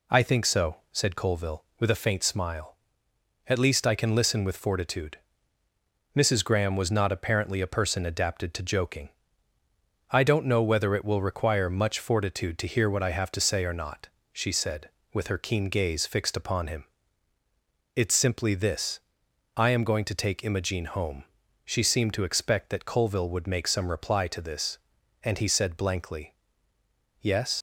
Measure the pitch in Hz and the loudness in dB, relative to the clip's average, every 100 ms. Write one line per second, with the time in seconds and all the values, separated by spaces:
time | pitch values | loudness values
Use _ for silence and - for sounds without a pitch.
0 | _ 127 120 127 - 104 82 - _ - | _ 4 6 2 4 2 2 -2 _ -2
1 | 101 - 95 85 82 78 _ _ 113 107 | -2 0 -2 -2 -4 -8 _ _ 0 2
2 | 113 95 - 104 87 80 76 _ _ _ | 0 0 -2 -2 -4 -6 -10 _ _ _
3 | _ _ _ _ - 127 135 127 123 107 | _ _ _ _ -2 2 4 4 2 2
4 | 113 110 113 110 95 - - 92 85 92 | 2 2 2 0 -2 -2 -2 -2 -4 -6
5 | 76 - _ _ _ _ _ _ _ _ | -8 -14 _ _ _ _ _ _ _ _
6 | _ 143 139 117 - 107 98 95 90 107 | _ 2 4 2 2 2 2 0 2 2
7 | 101 95 - 107 104 98 92 - 101 - | 2 0 0 0 0 -2 -2 0 0 0
8 | 87 82 87 - 90 - 90 101 87 78 | -4 0 -2 -2 -8 -6 -2 0 0 -6
9 | 73 _ _ _ _ _ _ _ _ _ | -14 _ _ _ _ _ _ _ _ _
10 | _ 127 139 151 131 117 113 110 101 101 | _ 4 6 4 4 2 4 2 2 0
11 | 104 104 98 - 113 104 90 92 107 - | 0 0 0 0 0 2 0 0 0 -2
12 | - 113 98 - 87 82 107 - 107 98 | 0 0 0 -4 -6 -4 -2 0 2 0
13 | 92 90 95 - - 101 90 85 76 - | -2 -2 -4 -2 0 0 -2 -4 -8 -10
14 | - _ _ - 101 - 92 76 - _ | -18 _ _ -6 -4 -2 -4 -6 -12 _
15 | _ 107 - 95 - 110 98 104 92 80 | _ -6 -4 -6 -2 -2 0 0 0 0
16 | - 107 - - - 92 82 78 - _ | -2 -2 -4 -6 -4 -4 -4 -8 -14 _
17 | _ _ _ _ _ _ _ _ _ - | _ _ _ _ _ _ _ _ _ 0
18 | 120 - 127 113 113 95 104 - - - | 2 4 2 2 0 2 0 0 -6 -8
19 | _ _ _ _ _ - 117 123 113 107 | _ _ _ _ _ 0 2 4 2 0
20 | 101 95 104 92 110 98 87 92 82 101 | 0 -2 -2 -2 -2 -2 -2 -4 -4 -4
21 | 82 69 - _ _ _ - - 110 131 | -4 -6 -16 _ _ _ -4 0 2 2
22 | 110 101 92 - - 104 _ 95 - 123 | 0 0 -2 -2 0 -2 _ -8 -2 0
23 | 113 98 87 90 85 90 - - 92 82 | 2 0 -2 -4 -2 -2 0 -2 -2 -4
24 | - 104 90 - 80 76 - - _ _ | 0 0 0 -6 -8 -6 -6 -8 _ _
25 | _ _ 120 104 104 - 98 82 98 92 | _ _ -4 -2 0 0 0 0 -2 -2
26 | - 80 76 _ _ _ _ _ _ _ | -6 -12 -12 _ _ _ _ _ _ _
27 | _ _ 107 95 127 - | _ _ 0 0 0 -4